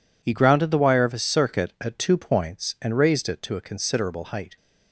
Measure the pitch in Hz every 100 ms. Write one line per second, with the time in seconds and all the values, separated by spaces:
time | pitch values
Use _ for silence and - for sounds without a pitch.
0 | _ _ - 110 131 143 160 151 139 127
1 | 123 120 - 160 131 - 90 _ 117 -
2 | - 180 - 110 82 92 - - 113 117
3 | 156 151 - 82 - 98 - 98 - 123
4 | 98 85 - 110 87 - _ _ _